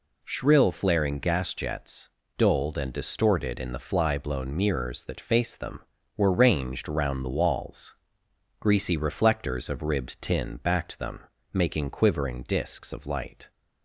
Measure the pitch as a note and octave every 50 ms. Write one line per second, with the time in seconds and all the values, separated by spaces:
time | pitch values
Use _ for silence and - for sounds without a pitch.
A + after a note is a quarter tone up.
0 | _ _ _ _ _ - - - B2+ C#3 D3+ D3 B2 F#2 E2 - - F#2 E2+ D#2+
1 | D2+ C#2+ C#2+ C#2 - F2 E2+ F2+ F#2 - - - D#2 A#1+ G#1+ G1+ - - - -
2 | - _ _ _ _ _ _ - A2+ G2+ D#2 C#2 C#2 D2+ D2+ D2+ C#2 C2 B1+ C#2+
3 | C#2 - - - A2 G#2+ G2 D#2+ - B1+ A#1+ C2 C2 B1+ B1 B1+ - - G2 F2+
4 | E2 D#2 D2 C#2+ - D2+ C#2+ C2+ C2 C2+ C#2+ E2+ G2 G#2 E2+ C2+ A#1+ B1 A#1+ -
5 | - - - - - - A2+ A#2+ A#2 - - - - - G#2 - - _ _ _
6 | _ _ _ - G2+ G2 F2+ F#2 B2 B2+ F#2+ C#2+ C2 B1 A#1+ - - - D2+ D2+
7 | D2 C#2+ C2+ C2 C2 B1+ C2 D2 F2 E2+ C2+ - - - - - - - - _
8 | _ _ _ _ _ _ _ _ _ _ _ _ - G#2+ G#2 G2+ - - F2 D2
9 | D2+ D2 - - A2 A2 A2 - - C2+ B1+ B1+ - - C#2+ C2+ D2+ D2+ D2+ C#2
10 | B1+ B1 - _ - - F#2 D2+ A#1+ A1+ A1+ B1 - F2 F2+ F2 - - - _
11 | - A1 G#1 G#1 - _ _ _ _ _ - F#2+ F2 D#2+ - D#2+ D2 C2+ - -
12 | A2 G#2+ E2 D#2 C#2 C2 A#1+ B1 B1 - F#2+ E2+ - - - - - - - A#1+
13 | - C#2+ D2 C2+ - - - _ - - _ _ _ _ _ _